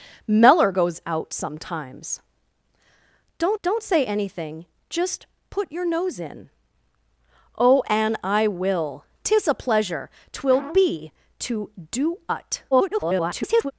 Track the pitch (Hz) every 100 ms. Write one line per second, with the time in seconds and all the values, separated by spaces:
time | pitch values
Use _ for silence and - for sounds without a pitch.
0 | - - - 214 233 349 208 185 175 165
1 | - 160 - - 165 156 - 165 131 127
2 | 156 - _ _ _ _ _ _ _ _
3 | _ _ _ _ 349 427 349 453 - 330
4 | - 208 196 - 156 160 175 _ _ 330
5 | 370 - - _ _ - 403 330 359 330
6 | 370 214 156 - - _ _ _ _ _
7 | _ _ _ _ _ - 247 269 - 214
8 | 220 226 185 208 220 175 185 185 151 131
9 | _ _ - 427 - 254 - 214 180 156
10 | 131 - _ - 269 262 277 349 370 160
11 | 156 _ _ _ - 226 214 - 156 240
12 | 302 339 - 170 _ - _ 262 294 415
13 | 320 262 170 - - 453 277